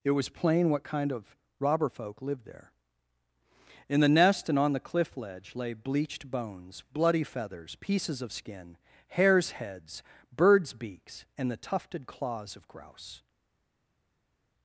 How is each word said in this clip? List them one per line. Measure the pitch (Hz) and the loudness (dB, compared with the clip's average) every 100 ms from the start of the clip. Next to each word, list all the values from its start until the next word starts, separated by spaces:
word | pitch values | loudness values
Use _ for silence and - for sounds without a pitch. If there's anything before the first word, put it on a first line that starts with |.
It | 139 | 2
was | 143 135 | 0 0
plain | - 165 165 170 | 0 2 4 4
what | 147 | 0
kind | - 151 143 | -2 -4 -2
of | 123 - _ _ _ | -4 -8 _ _ _
robber | 139 156 143 | 0 2 0
folk | - 107 104 | -4 -10 -8
lived | 135 139 | -6 -6
there! | 107 - - _ _ _ _ _ _ _ _ _ _ - - | -10 -20 -20 _ _ _ _ _ _ _ _ _ _ -20 0
In | 143 | 4
the | 147 | 6
nest | 156 185 196 - | 8 6 4 0
and | 143 | 2
on | 147 | 2
the | 139 | 0
cliff | - 175 165 - | -2 0 0 -4
ledge | 104 92 95 | -10 -12 -12
lay | 123 120 | -8 -6
bleached | 110 131 139 156 - 131 | -6 -2 -2 -2 -8 -6
bones, | 127 110 92 90 - _ | -6 -6 -10 -16 -18 _
bloody | 139 165 165 | 0 2 2
feathers, | 147 131 107 92 80 - | -2 -6 -8 -10 -14 -14
pieces | - 196 - 127 | -2 -2 -2 -6
of | 123 | -8
skin, | - - 98 87 85 _ _ _ | -10 -12 -14 -16 -20 _ _ _
hares' | - 196 185 - | 4 6 6 2
heads, | - 107 95 80 - - - _ | -8 -10 -10 -14 -20 -20 -20 _
birds' | - 190 202 156 | 4 6 6 4
beaks, | 113 113 87 - - - - | -8 -10 -10 -18 -20 -16 -4
and | 127 | -4
the | 117 | -4
tufted | - 190 - 165 127 | -4 -6 -4 -12 -12
claws | - 127 117 101 101 | -8 -6 -6 -10 -16
of | _ | _
grouse. | 78 73 - - - _ _ _ _ _ _ _ _ _ _ _ _ _ _ | -20 -18 -18 -18 -18 _ _ _ _ _ _ _ _ _ _ _ _ _ _